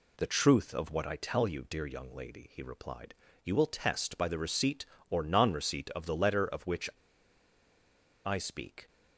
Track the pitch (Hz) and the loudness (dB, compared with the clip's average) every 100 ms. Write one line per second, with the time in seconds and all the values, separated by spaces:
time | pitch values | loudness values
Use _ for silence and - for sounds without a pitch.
0 | _ - 87 - 143 127 - - 80 78 | _ -6 -2 4 8 8 6 -4 -2 -2
1 | 78 76 - 120 110 71 62 78 73 64 | -4 -6 -2 0 2 -2 -4 -4 -4 -6
2 | 64 65 60 - - - 64 64 - 62 | -10 -10 -12 -12 -16 -12 -12 -10 -10 -10
3 | 58 - - _ - 107 156 - - 78 | -12 -20 -20 _ 0 2 2 2 0 0
4 | - - 87 82 82 - 135 143 - - | -6 -2 -2 0 -2 0 0 0 -14 -18
5 | _ 87 78 95 120 76 - 73 - 87 | _ -2 4 6 6 4 -4 -6 -6 -8
6 | 82 80 101 101 95 - - 85 - _ | -4 2 4 4 0 -2 -2 -4 -4 _
7 | _ _ _ _ _ _ _ _ _ _ | _ _ _ _ _ _ _ _ _ _
8 | _ _ 98 98 - - 58 - - _ | _ _ -2 -2 -2 -8 -10 -14 -20 _
9 | _ | _